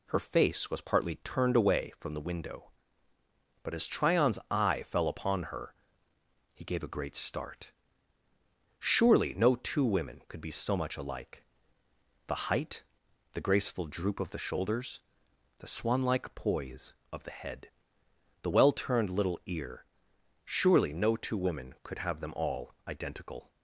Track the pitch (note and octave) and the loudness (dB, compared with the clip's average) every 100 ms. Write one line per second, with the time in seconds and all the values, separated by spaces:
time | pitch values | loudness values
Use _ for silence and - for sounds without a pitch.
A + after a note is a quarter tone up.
0 | _ E3 - E3 G#2 - - D#2 - G2+ | _ -2 2 4 4 2 -2 -4 2 2
1 | E2+ D#2+ - - B2+ A#2+ G2 E2 C#2 - | 2 -6 -6 0 4 6 6 4 0 -10
2 | D#2+ D2+ D2+ F2 D#2+ C#2 - _ _ _ | -8 -6 -4 -6 -6 -12 -14 _ _ _
3 | _ _ _ _ _ _ - E2 - - | _ _ _ _ _ _ -8 -4 -4 2
4 | D3+ F3+ C#3 G#2 - G#2 G2+ C#2 - F2+ | 2 4 2 0 -2 0 2 0 0 0
5 | D#2+ - G2 F#2+ D#2+ A#1+ A#1+ _ _ _ | 0 0 -2 -2 -2 -8 -10 _ _ _
6 | _ _ _ _ _ _ F2+ F2 D2+ D2 | _ _ _ _ _ _ -6 -4 -4 -6
7 | D2 - - - - - - _ _ _ | -6 -6 -6 -6 -8 -14 -20 _ _ _
8 | _ _ _ _ _ _ _ _ - - | _ _ _ _ _ _ _ _ 0 4
9 | A#3 F3 D#2 C#2 A#2+ B2 - D3+ B2+ F#2+ | 6 6 4 4 4 4 -2 0 2 2
10 | D#2+ A#1+ _ E2 D#2+ - - G2 D#2 - | 0 -10 _ -10 -8 -6 -2 -2 -2 -4
11 | C#2 B1+ - - _ _ _ _ _ _ | -6 -8 -12 -20 _ _ _ _ _ _
12 | _ _ - - - G#2+ D#3 - _ _ | _ _ -6 -4 0 -2 -2 -12 _ _
13 | _ _ _ D#2 D2+ G2+ - - D#2+ D2 | _ _ _ -6 2 2 2 -4 -6 -2
14 | F#2+ G2 F#2 E2+ - F#2 F#2 A2+ C3 - | -2 -2 -6 -6 -4 -2 -2 -2 -6 -12
15 | _ _ _ _ _ _ - - A#2 B2+ | _ _ _ _ _ _ -6 -4 0 0
16 | B2+ B2+ - - A2 E2 C2+ C2+ - _ | 2 0 -2 -4 0 0 -4 -10 -12 _
17 | _ - - - D2+ C2 - _ _ _ | _ -12 -12 -10 -10 -10 -16 _ _ _
18 | _ _ _ _ F2 F#2+ C#3 - - A#2+ | _ _ _ _ 2 6 6 4 0 0
19 | G2+ F2+ G2 E2+ - E2+ B1+ B1 _ _ | 2 2 0 -2 -4 -6 -6 -12 _ _
20 | _ _ _ _ - - F#3 E3+ E2 D#2 | _ _ _ _ -6 2 6 6 4 2
21 | G#2+ A2+ - G#2 F2+ D2+ C2 - - - | 0 0 -2 -2 -2 -4 -10 -16 -12 -6
22 | F2 D#2 D#2 - D#2 B1+ B1 _ - D2+ | -4 -4 -6 -4 -2 -2 -8 _ -12 -8
23 | D2 C#2+ - B1+ - _ | -8 -8 -10 -12 -14 _